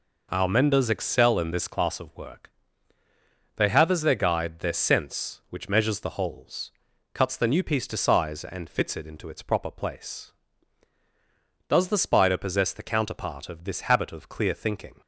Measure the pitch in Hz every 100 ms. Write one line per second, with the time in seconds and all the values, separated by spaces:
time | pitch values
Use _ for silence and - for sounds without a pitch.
0 | _ _ _ 92 92 107 143 139 117 -
1 | - - 120 104 82 87 - - 85 -
2 | 80 - 69 - - _ _ _ _ _
3 | _ _ _ _ _ - 104 120 165 175
4 | 151 123 92 85 85 82 98 - - 127
5 | 71 - - - _ 90 - 101 107 101
6 | 85 - 92 65 - - - _ _ _
7 | _ - 131 - 117 156 180 143 - 107
8 | - 101 78 78 - 92 82 - 104 -
9 | 78 78 80 76 - 107 - - 95 -
10 | - - - _ _ _ _ _ _ _
11 | _ _ _ _ _ _ _ 151 180 208
12 | - 110 95 90 98 92 92 - - 110
13 | 107 92 90 71 - 82 90 - - 123
14 | 87 82 - - 101 85 110 104 - -